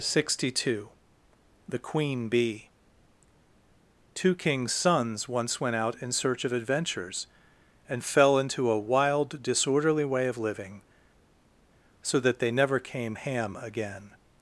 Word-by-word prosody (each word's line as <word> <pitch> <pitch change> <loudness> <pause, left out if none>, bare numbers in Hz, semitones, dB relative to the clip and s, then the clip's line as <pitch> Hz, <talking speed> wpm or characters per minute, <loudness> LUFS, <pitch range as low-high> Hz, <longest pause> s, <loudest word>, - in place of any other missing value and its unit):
Sixty 145 -4 +1
two 105 -4 -1 0.8
The - - -3
Queen 140 -7 -3
Bee 115 -2 0 1.4
Two 185 -1 +3
kings' 145 - 0
sons 125 - +2
once 120 +4 -2
went 120 -5 -1
out 115 +2 -2
in 125 -1 -5
search 125 0 0
of 125 - -2
adventures, 125 - -2 0.6
and 125 -2 -5
fell 140 0 +6
into 135 -3 +1
a 110 - +1
wild, 140 +5 +1
disorderly 145 +4 +3
way 130 -1 0
of 120 -1 -4
living, 100 -3 -6 1.2
so - - +2
that 130 -2 +1
they 120 -2 +2
never 135 +1 +3
came 115 -5 -7
ham 115 -4 -4
again. 105 -3 -9
125 Hz, 130 wpm, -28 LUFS, 115-140 Hz, 1.4 s, fell